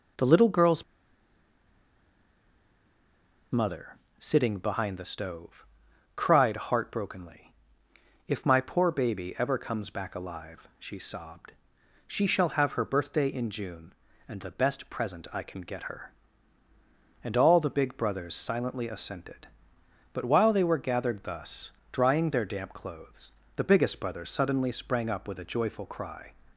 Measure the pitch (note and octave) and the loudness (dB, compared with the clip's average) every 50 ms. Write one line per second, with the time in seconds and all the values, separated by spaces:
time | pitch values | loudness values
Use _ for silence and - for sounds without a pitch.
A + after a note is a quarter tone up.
0 | _ _ _ - C3 B2+ D3+ F3+ A#3 A3 F#3 F3+ E3+ E3+ E3 - - _ _ _ | _ _ _ 0 6 6 8 8 8 6 6 4 4 4 4 2 -2 _ _ _
1 | _ _ _ _ _ _ _ _ _ _ _ _ _ _ _ _ _ _ _ _ | _ _ _ _ _ _ _ _ _ _ _ _ _ _ _ _ _ _ _ _
2 | _ _ _ _ _ _ _ _ _ _ _ _ _ _ _ _ _ _ _ _ | _ _ _ _ _ _ _ _ _ _ _ _ _ _ _ _ _ _ _ _
3 | _ _ _ _ _ _ _ _ _ _ - A#2+ A2+ G2 E2+ D2+ - - - - | _ _ _ _ _ _ _ _ _ _ 0 0 0 0 -2 -6 -12 -18 -20 -20
4 | _ _ _ _ - - - D3 B2 A2+ G#2 F#2 - G#2+ F#2+ - A2 G2+ F#2+ F2+ | _ _ _ _ -2 2 4 4 4 4 0 0 -2 -2 0 0 -2 -2 -4 -6
5 | F2+ - - - G#2 F#2+ E2+ E2 E2+ - - - - _ _ _ _ _ _ _ | -6 -8 -6 -4 -4 -6 -6 -8 -12 -16 -20 -20 -20 _ _ _ _ _ _ _
6 | _ _ _ - - - E3+ D3 C3 A#2 G2+ F2+ - - B2+ A#2 - - - A#2 | _ _ _ -4 4 6 6 6 6 4 0 -4 -2 0 0 0 0 -2 -6 -6
7 | G#2 F#2+ - F#2+ F2+ E2+ - - - - _ _ _ _ _ _ _ _ _ - | -6 -6 -8 -14 -14 -14 -16 -20 -20 -20 _ _ _ _ _ _ _ _ _ -20
8 | _ _ _ _ _ - C#3 - - C#3+ C3 C3 B2+ - - F3 F3+ F3 D3+ - | _ _ _ _ _ -4 -4 0 4 4 4 4 2 2 0 2 2 2 2 2
9 | B2+ A#2+ G#2+ F#2 F2+ F2+ - - B2 C3+ C3+ A2+ - - A2+ A2 G#2 - _ G2+ | 0 0 0 -2 -6 -8 -4 -4 -2 -2 -2 -4 -2 -4 -4 -4 -6 -6 _ -8
10 | F#2+ F2+ - F#2 F#2 F2+ E2+ D#2+ D#2+ D#2+ E2 - - - _ _ - - - F#2+ | -8 -6 -8 -8 -8 -6 -8 -10 -12 -14 -18 -20 -20 -20 _ _ -14 -12 -8 -6
11 | - - - F2 E2 D#2+ E2 E2+ - - - _ _ _ _ _ _ _ _ _ | -4 -4 -4 -6 -8 -12 -16 -16 -20 -20 -20 _ _ _ _ _ _ _ _ _
12 | _ _ - - G3+ F#3+ - - F3+ D#3 - - D3 C#3 - - A2 - C3+ C#3+ | _ _ -2 0 2 2 4 2 2 2 2 2 0 2 2 -2 -2 2 0 0
13 | C#3 - - D3+ C#3+ C3+ - B2+ A#2+ A2 G2+ G#2+ G2+ F2+ E2+ E2 D#2+ F2+ - _ | 0 0 0 0 0 0 0 -2 -4 -4 -4 -6 -8 -8 -8 -12 -14 -18 -20 _
14 | _ _ _ _ _ - A2+ G2 - F#2 - - B2+ C#3 - - - _ - - | _ _ _ _ _ -12 -10 -8 -8 -10 0 2 2 2 2 -2 -10 _ -4 -4
15 | A#2 G2 F#2 E2+ E2+ - - G2 F2+ - - G2 F2 - G2 F2+ - - - - | -4 -4 -4 -8 -12 -8 -8 -8 -8 -6 -10 -12 -8 -8 -10 -10 -8 -10 -12 -12
16 | - - _ _ _ _ _ _ _ _ _ _ _ _ _ _ _ _ _ _ | -14 -20 _ _ _ _ _ _ _ _ _ _ _ _ _ _ _ _ _ _
17 | _ _ _ _ - B2 G#2 B2 C3+ D#3 F3 E3+ D3+ C#3 - C#3 C#3 C3 - - | _ _ _ _ -8 -2 2 6 6 8 8 6 4 2 2 0 0 0 -2 -2
18 | A#2 G#2+ G2 F#2+ F2 E2+ - - - - A#2 A#2+ B2 B2+ - B2+ A#2+ A2+ A2 - | -2 -2 -2 -2 -6 -2 -2 0 0 0 -2 -2 -2 -4 -4 -4 -6 -6 -4 -6
19 | - - G2+ F2+ - - - - - - - - - _ - _ _ _ _ _ | -6 -6 -6 -10 -12 -14 -16 -18 -20 -20 -20 -20 -20 _ -20 _ _ _ _ _
20 | _ _ _ C3 B2 A#2 C#3 F3 G#3+ A3 G#3+ G3+ F3+ E3 E3 C#3 - C3 B2 B2 | _ _ _ -6 0 4 4 6 6 6 4 4 2 2 2 0 0 0 0 0
21 | A#2+ B2 A2 G2 - G2 E2+ D#2 D2+ - - - - - _ _ _ _ - - | 0 0 -2 -2 -6 -8 -8 -8 -8 -8 -8 -8 -10 -10 _ _ _ _ 0 2
22 | B2 B2+ C#3 D#3+ E3 D#3+ C#3+ B2+ G#2+ F#2 G#2+ F#2+ F#2+ - - - - F#2+ E2 D#2+ | 4 4 4 2 0 2 2 0 0 0 -4 -6 -6 -8 -10 -12 -12 -10 -10 -10
23 | D#2+ - - - - - _ _ _ _ _ - - - G3 F3+ C#3 A2+ - - | -16 -18 -18 -18 -18 -18 _ _ _ _ _ -6 4 4 6 6 6 2 0 -4
24 | - F#2 F2 F2 E2+ - - - C#3 C3 C3+ C3+ C3 B2+ A#2 - - - B2+ A#2+ | -4 -6 -4 -4 -6 -4 0 0 0 2 2 0 0 0 -2 -4 -2 -2 -2 -2
25 | A2+ A2 G#2+ A2 - - F#2+ F2+ F2 - - A#2 A2+ G#2+ - - G2 - - - | 0 -2 -4 -4 -4 -8 -8 -8 -8 -4 -2 -2 -2 -2 -4 -8 -12 -10 -8 -10
26 | G2+ E2 D#2 - - - - - - - - | -8 -8 -10 -14 -16 -18 -20 -20 -20 -20 -20